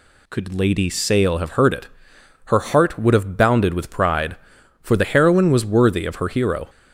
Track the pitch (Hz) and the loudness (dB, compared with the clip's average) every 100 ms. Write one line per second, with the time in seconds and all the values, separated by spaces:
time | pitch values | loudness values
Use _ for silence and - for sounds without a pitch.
0 | _ _ _ - 92 92 98 98 92 - | _ _ _ -10 -8 -2 0 0 -2 -4
1 | - 104 95 85 82 - 135 71 - - | -2 0 2 -2 -4 0 0 0 -12 -20
2 | - - _ _ - 107 - 143 170 - | -20 -20 _ _ -2 -2 2 0 0 0
3 | 110 113 98 92 113 120 98 87 - - | 2 2 0 0 2 2 0 -2 -8 -2
4 | 92 78 80 - _ _ _ _ - 107 | -2 0 -6 -10 _ _ _ _ -2 0
5 | 95 143 165 180 185 127 107 110 120 87 | 2 2 4 4 2 0 2 2 2 2
6 | 87 - 92 123 117 73 76 _ _ | -6 -6 -6 -2 -4 -4 -8 _ _